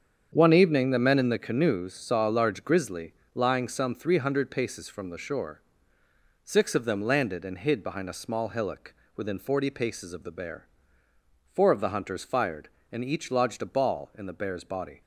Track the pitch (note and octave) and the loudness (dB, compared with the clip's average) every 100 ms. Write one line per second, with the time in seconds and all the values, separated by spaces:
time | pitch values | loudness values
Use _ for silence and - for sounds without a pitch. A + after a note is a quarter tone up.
0 | _ _ _ C#3+ E3 E3 F#3+ C#3+ C3 B2+ | _ _ _ 6 8 8 6 4 2 2
1 | B2 C#3 B2 A2+ - A#2 E3 F#2+ F#2 - | 4 4 2 -2 -2 0 2 0 -4 -12
2 | - A#2 A2 A2+ A2+ F#2+ - E3+ A#2+ F2 | -2 0 2 2 2 0 0 0 0 -8
3 | E2 _ _ B2 B2 C3 A#2+ - C3 A#2 | -10 _ _ -2 0 0 -4 -4 -4 -2
4 | D#3 F3 C3+ C#3 C3+ - A#2+ - - - | 2 2 2 -2 -2 -2 -4 -6 -12 -10
5 | F#2 E2+ - C#3 D#2+ D2+ _ _ _ _ | -10 -10 -6 -6 -6 -12 _ _ _ _
6 | _ _ _ _ - - - D3+ A#2 G2+ | _ _ _ _ 2 2 4 0 0 0
7 | G#2+ C#3+ A#2+ F2+ F#2 F#2 D3+ B2+ F#2+ G2 | 2 2 2 -4 -8 -4 0 0 -2 -6
8 | F#2 - - A2+ A2+ A2+ G2 D#2 - _ | -8 -8 -4 -2 -2 -2 -4 -6 -14 _
9 | _ - G#2 F#2+ - C#3 C#3 - A#2 - | _ -8 -6 -6 0 0 0 -2 -4 -4
10 | F2 E2+ F2 E2 F2 D#2 _ _ _ _ | -12 -12 -12 -10 -10 -12 _ _ _ _
11 | _ _ _ _ _ - G3 A#2 G2 G2+ | _ _ _ _ _ 2 4 4 0 -2
12 | F#2 F#2+ - B2+ G#2 D#2 - _ _ A2+ | -4 -8 -2 -2 -2 -4 -16 _ _ -8
13 | B2+ D3 - B2+ B2 - G2 C3+ B2+ D#2+ | -6 -6 -2 0 0 -2 -4 0 0 -2
14 | C#2 - F#2+ E2 G2 F2+ - F#2 E2 C#2 | -8 -12 -12 -6 -6 -6 -6 -8 -8 -12